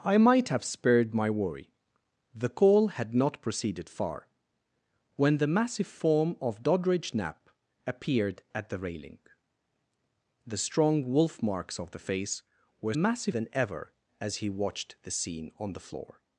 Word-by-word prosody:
I 200 +1 +5
might 250 +3 +8
have - - -1
spared 120 -2 +3
my 110 -1 +1
worry. 100 -10 -3 0.6
The 120 +2 -3
call 200 - +7
had 120 - -6
not 140 +4 +2
proceeded 110 -2 -4
far, - - -6 0.9
when 145 +1 +4
the 150 - +2
massive 215 +6 +1
form 160 +1 +1
of 120 -3 -4
Doddridge 180 +1 +2
Knapp 95 -10 -5 0.3
appeared 125 - -1
at 110 -1 -6
the 100 - -5
railing. 85 -6 -9 1.3
The 105 -3 -7
strong 155 +7 +3
wolf 155 +6 +2
marks 95 -5 -3
of - - -9
the - - -12
face 95 +1 -4 0.4
were 110 0 -2
massive 215 +5 +1
than 115 - -1
ever 130 -7 -3 0.3
as 105 -1 -3
he 105 -1 -4
watched 100 -1 -4
the - - -13
scene 80 -3 -4
on - - -6
the - - -14
floor. - - -13
125 Hz, 155 wpm, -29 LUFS, 105-160 Hz, 1.3 s, might